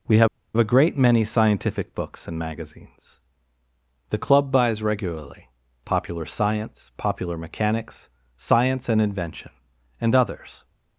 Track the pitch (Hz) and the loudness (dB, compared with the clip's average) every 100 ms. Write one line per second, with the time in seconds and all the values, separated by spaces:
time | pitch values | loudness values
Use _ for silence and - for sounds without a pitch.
0 | - 110 113 _ _ 113 110 123 160 143 | 4 6 6 _ _ 0 4 4 4 2
1 | 123 117 107 - 110 101 107 101 - - | 2 2 2 2 2 2 -2 -4 -6 -6
2 | 80 - - 82 82 78 78 - 73 _ | -8 -10 -10 -6 -6 -8 -12 -12 -20 _
3 | - - _ _ _ _ _ _ _ _ | -20 -20 _ _ _ _ _ _ _ _
4 | _ 107 - 143 139 131 120 110 107 104 | _ -6 2 2 4 2 2 0 -2 -2
5 | 95 80 71 - - _ _ _ - 92 | -4 -6 -10 -18 -20 _ _ _ -2 -2
6 | - 85 80 - 107 107 107 - - - | -2 -8 -6 -2 0 0 -6 -14 -20 -4
7 | 104 - 87 82 82 - 107 110 113 - | -4 -2 -4 -6 -8 -2 0 0 -4 -18
8 | - _ _ _ - 120 127 131 - 110 | -20 _ _ _ 2 2 2 -2 0 2
9 | 107 95 92 - - _ _ _ _ _ | 2 -2 -6 -8 -18 _ _ _ _ _
10 | 117 127 117 - - - _ _ _ | 2 2 2 -4 -14 -20 _ _ _